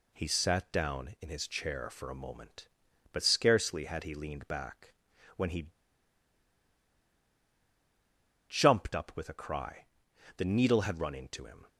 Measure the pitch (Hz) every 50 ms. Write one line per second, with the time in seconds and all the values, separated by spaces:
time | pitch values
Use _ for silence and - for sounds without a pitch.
0 | _ _ _ - 85 78 - - - 92 87 90 - _ - 92 80 73 69 65
1 | 65 76 107 _ - 78 82 71 - - - - - 82 71 65 58 - - -
2 | - - - 131 127 127 123 120 117 - _ - - _ _ _ _ _ _ _
3 | _ _ - 87 - - - - - 117 117 104 - - - 80 73 - 82 80
4 | - 80 76 73 76 76 73 71 - _ 82 71 67 58 - _ - - _ _
5 | _ _ _ _ - - - - 95 87 80 85 76 78 _ _ _ _ _ _
6 | _ _ _ _ _ _ _ _ _ _ _ _ _ _ _ _ _ _ _ _
7 | _ _ _ _ _ _ _ _ _ _ _ _ _ _ _ _ _ _ _ _
8 | _ _ _ _ _ _ _ _ _ _ - - - 147 127 101 - - - 82
9 | - - - - - - - - - - 78 69 62 - - - - _ _ _
10 | _ _ _ _ - - - - 95 90 98 120 127 120 123 110 92 - 85 80
11 | 80 76 69 65 65 64 - - 65 53 - - - - _